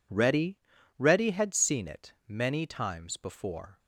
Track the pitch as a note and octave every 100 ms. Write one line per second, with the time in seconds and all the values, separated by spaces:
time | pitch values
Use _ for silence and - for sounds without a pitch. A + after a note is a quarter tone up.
0 | _ G2 A#2+ D3 E3+ G3 _ _ _ -
1 | C3+ F#3+ A3+ F#3 G#3 - - C#3 E2+ D2+
2 | - _ - G#2 B2 D3+ D#3+ - G#2+ E2
3 | E2+ - F#2+ - G2+ E2 F#2 -